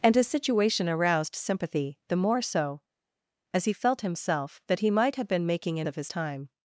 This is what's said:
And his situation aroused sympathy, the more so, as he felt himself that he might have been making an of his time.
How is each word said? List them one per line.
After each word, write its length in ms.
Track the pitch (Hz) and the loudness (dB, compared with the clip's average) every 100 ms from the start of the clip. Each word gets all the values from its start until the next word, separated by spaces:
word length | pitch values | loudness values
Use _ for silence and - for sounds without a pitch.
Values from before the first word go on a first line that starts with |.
And 120 | 233 | 6
his 120 | 240 247 | 4 2
situation 600 | 294 277 220 214 - 170 | 0 2 2 2 2 0
aroused 460 | 165 175 165 156 | 2 2 2 0
sympathy, 640 | - - 190 165 151 139 143 _ | -6 -4 -4 -2 -2 -4 -8 _
the 80 | |
more 260 | 180 196 247 | 0 2 0
so, 400 | 233 170 147 143 _ _ _ _ _ _ _ | 0 -2 -2 -6 _ _ _ _ _ _ _
as 120 | 185 | -2
he 80 | 214 | -2
felt 300 | 202 247 262 | 0 0 0
himself 580 | 190 170 - 156 139 - - | -4 -4 -2 -2 -4 -12 -2
that 120 | 180 | 0
he 120 | 214 | 2
might 260 | 208 254 269 | 2 2 0
have 120 | 214 | -2
been 180 | 180 170 | 0 0
making 320 | 170 180 160 | 0 -2 -2
an 100 | |
of 100 | 160 | -4
his 160 | 147 - | -6 -6
time. 400 | 180 156 139 139 _ _ | -6 -6 -8 -12 _ _